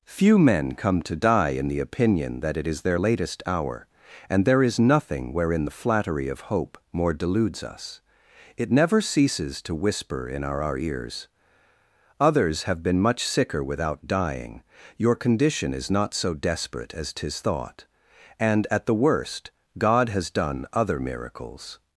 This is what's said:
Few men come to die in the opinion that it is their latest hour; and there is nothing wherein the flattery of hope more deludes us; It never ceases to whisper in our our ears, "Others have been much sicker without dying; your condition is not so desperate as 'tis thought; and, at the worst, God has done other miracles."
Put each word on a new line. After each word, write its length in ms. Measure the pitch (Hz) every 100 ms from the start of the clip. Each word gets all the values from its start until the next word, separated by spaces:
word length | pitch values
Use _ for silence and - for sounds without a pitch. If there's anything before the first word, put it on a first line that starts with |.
Few 320 | _ - 196 214
men 380 | 147 87 67
come 260 | 65 101 92
to 120 | -
die 360 | 80 113 113 76
in 160 | 65 69
the 120 | 71
opinion 600 | 69 - 117 90 64 62
that 180 | 78 76
it 100 | 78
is 140 | 78
their 180 | 92 87
latest 460 | 104 117 82 -
hour; 420 | - 90 71 60 - _ - - -
and 160 | 95
there 180 | 98 131
is 160 | 127 113
nothing 540 | 117 147 - 69 64
wherein 320 | 78 82 82
the 80 | 73
flattery 580 | - 123 107 95 76 67
of 200 | 67 -
hope 300 | 101 71 - _
more 200 | 82 85
deludes 480 | 80 87 98 107 -
us; 380 | 58 - - - _ _ _ - - -
It 120 | 113
never 300 | 127 165 220
ceases 600 | - - 139 - 76 71
to 120 | -
whisper 540 | 82 101 - - 67 62
in 160 | 69
our 180 | 69 71
our 140 | 76 67
ears, 520 | 80 65 60 - - _ _ _ _ _ _ _ _ _
"Others 440 | 151 147 90 80
have 180 | - 85
been 180 | 87 90
much 260 | 107 120 -
sicker 380 | - 127 76
without 420 | 67 71 80 71 -
dying; 560 | 95 85 67 58 57 _ - - -
your 160 | 107
condition 580 | 113 120 113 151 - 71
is 160 | 65 65
not 240 | 98 104
so 220 | - 92
desperate 580 | 78 87 80 - 60 58
as 220 | - 78
'tis 260 | - 76 -
thought; 480 | - 78 58 - - _ _ _ - -
and, 260 | 110 107 101
at 140 | 104 -
the 80 | 110
worst, 560 | 143 95 - - - _ _ -
God 300 | 107 120 120
has 200 | 101 82
done 380 | - 78 67 67
other 260 | 113 104 76
miracles." 800 | 64 60 60 - 60 60 - - _